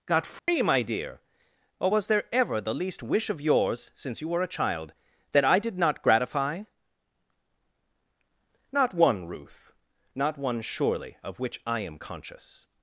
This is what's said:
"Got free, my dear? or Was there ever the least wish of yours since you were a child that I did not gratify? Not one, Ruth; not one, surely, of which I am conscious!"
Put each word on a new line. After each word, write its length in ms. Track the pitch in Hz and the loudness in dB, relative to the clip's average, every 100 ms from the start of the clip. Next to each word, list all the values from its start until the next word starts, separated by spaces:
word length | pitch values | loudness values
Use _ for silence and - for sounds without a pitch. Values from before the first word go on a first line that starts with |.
"Got 200 | - 165 | 2 0
free, 360 | - - - 339 | 0 -8 -2 0
my 200 | 196 135 | 2 2
dear? 400 | 110 104 71 64 _ _ _ _ _ _ | 2 -4 -4 -10 _ _ _ _ _ _
or 100 | 190 | 0
Was 200 | 214 202 | 2 2
there 180 | 214 - | 0 0
ever 280 | 247 202 110 | -2 0 0
the 140 | 104 | -2
least 280 | 135 185 - | -4 -4 -6
wish 260 | 117 202 220 | -2 -2 -2
of 120 | 160 | -2
yours 500 | 151 131 98 120 - | 4 4 4 -2 -8
since 260 | - 139 113 | -10 -8 -6
you 80 | 160 | -4
were 140 | 170 | -4
a 40 | 180 | -4
child 460 | - 120 82 78 _ _ _ _ | -2 -2 -2 -8 _ _ _ _
that 140 | 147 | 4
I 140 | 135 185 | 6 2
did 180 | 226 185 | 2 0
not 240 | 165 - | 0 2
gratify? 600 | 127 113 123 143 139 170 214 _ _ _ _ _ _ _ _ _ _ _ _ _ _ _ _ _ _ _ _ | 4 4 4 -2 -2 -6 -12 _ _ _ _ _ _ _ _ _ _ _ _ _ _ _ _ _ _ _ _
Not 220 | 285 254 | 0 0
one, 320 | 175 156 101 85 | 4 4 4 -4
Ruth; 460 | 82 71 - - _ _ _ _ | -10 -10 -20 -20 _ _ _ _
not 240 | 131 143 147 | -2 -2 0
one, 220 | 139 120 | -2 -2
surely, 560 | 107 - 135 87 67 - | -4 0 0 0 -4 -10
of 160 | 95 95 | -12 -6
which 220 | 127 - - | -6 -4 -4
I 140 | 117 | -4
am 180 | 92 78 | -4 -8
conscious!" 720 | - 85 - - - - - _ | -12 -12 -12 -14 -14 -16 -20 _